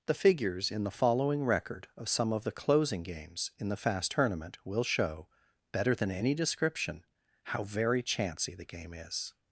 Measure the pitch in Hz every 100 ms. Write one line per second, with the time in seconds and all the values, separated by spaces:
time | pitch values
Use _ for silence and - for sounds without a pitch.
0 | - - 196 170 104 90 98 110 101 -
1 | 123 120 139 147 131 95 - - - -
2 | 113 - 113 110 110 - - 147 151 92
3 | 85 80 78 85 - _ 104 101 117 95
4 | - - 127 87 82 - 95 104 127 -
5 | 90 80 78 _ _ _ _ 95 110 120
6 | 101 95 120 147 160 - 160 - - -
7 | _ _ _ _ - - 104 104 113 123
8 | - - 98 76 - 90 87 87 82 85
9 | 82 - - _ _